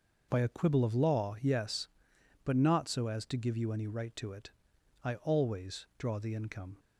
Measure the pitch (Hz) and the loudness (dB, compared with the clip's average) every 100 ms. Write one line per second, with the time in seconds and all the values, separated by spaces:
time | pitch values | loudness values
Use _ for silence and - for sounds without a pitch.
0 | _ _ _ 123 120 - 170 139 120 117 | _ _ _ 0 0 2 4 4 4 4
1 | 156 135 101 110 139 127 107 - - _ | 4 2 0 -2 0 0 -2 -6 -8 _
2 | _ _ _ _ - 131 147 165 131 - | _ _ _ _ 0 4 6 4 0 -4
3 | 117 110 - 127 117 113 113 110 107 113 | -2 -4 -4 -2 0 0 -2 -2 -4 -4
4 | 117 - 107 98 - _ _ _ _ _ | -8 -8 -10 -10 -16 _ _ _ _ _
5 | 123 120 151 156 127 98 92 - - _ | -6 -4 0 2 2 -2 -6 -12 -14 _
6 | 127 104 110 110 107 - 92 101 _ | -4 -4 -4 -4 -6 -8 -12 -14 _